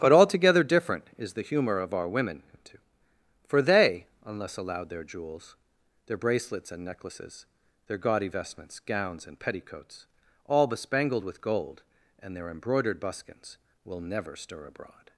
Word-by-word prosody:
But 135 - +7
altogether 185 0 +9
different 170 +1 +1
is 105 -5 -9
the - - -6
humor 130 -9 0
of 95 -2 -5
our 85 -1 -2
women; 90 - -2 0.2
too - - -23 0.7
for 145 - +4
they, 180 - +6 0.2
unless 105 -3 -9
allowed 90 -2 -7
their 85 -1 -9
jewels, 80 +1 -13 0.5
their - - -5
bracelets, 120 0 -2
and 85 0 -12
necklaces, 90 -1 -13 0.4
their - - -4
gaudy 105 -4 0
vestments, 95 - -9
gowns, 90 -6 -5
and - - -20
petticoats, - - -9 0.4
all 145 0 +4
bespangled 130 -1 -1
with 95 -2 -11
gold, - - -4 0.3
and 95 -2 -14
their 85 -1 -10
embroidered 110 - -1
buskins, - - -11 0.3
will 90 -1 -10
never 90 +1 -7
stir 75 - -13
abroad. 70 - -20
100 Hz, 150 wpm, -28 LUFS, 90-135 Hz, 0.7 s, altogether